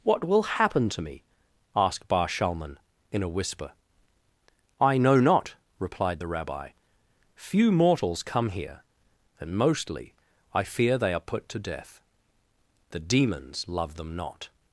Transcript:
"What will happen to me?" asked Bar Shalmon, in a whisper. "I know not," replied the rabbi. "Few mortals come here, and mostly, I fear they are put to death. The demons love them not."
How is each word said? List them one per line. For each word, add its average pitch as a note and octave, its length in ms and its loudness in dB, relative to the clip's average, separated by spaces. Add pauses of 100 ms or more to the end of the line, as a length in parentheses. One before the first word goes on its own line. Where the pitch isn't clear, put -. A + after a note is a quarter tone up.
"What - 200 4
will G3 200 4
happen D#3 460 2
to - 120 -6
me?" D2 200 -10 (540)
asked F#2+ 320 2
Bar F2 200 2
Shalmon, D#2+ 520 -4 (320)
in G#2 100 -2
a F2+ 80 -2
whisper. E2+ 440 -6 (1040)
"I C3+ 180 4
know C3 220 6
not," D3+ 340 4 (240)
replied F2+ 440 -4
the F2 100 -8
rabbi. D#2 420 -6 (640)
"Few G#3+ 380 0
mortals D#3+ 500 2
come A#2 280 -2
here, - 340 -10 (560)
and E2 160 -8
mostly, A2 580 -2 (400)
I G2 80 0
fear B2 360 0
they G2 140 0
are E2+ 80 -2
put - 280 -8
to A2 100 -10
death. E2+ 420 -12 (880)
The E2+ 100 -8
demons E2+ 680 0
love E2 300 -4
them D#2+ 180 -10
not." - 360 -12 (220)